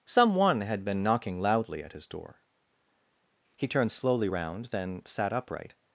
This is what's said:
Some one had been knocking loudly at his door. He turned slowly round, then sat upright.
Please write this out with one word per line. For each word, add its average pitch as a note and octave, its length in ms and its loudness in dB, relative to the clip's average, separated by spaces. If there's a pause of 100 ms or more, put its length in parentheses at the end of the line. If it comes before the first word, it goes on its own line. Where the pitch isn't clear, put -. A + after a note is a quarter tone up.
Some A#3+ 300 6
one F#3 260 4
had G2+ 220 -2
been G2 200 0
knocking G#2+ 360 2
loudly G2+ 440 0
at D2+ 100 -14
his - 140 -14
door. - 340 -12 (1160)
He C#3 100 -2
turned B2 240 2
slowly B2 380 0
round, F2+ 400 -4
then F#2 400 -4
sat G2+ 260 -2
upright. E2 440 -8 (200)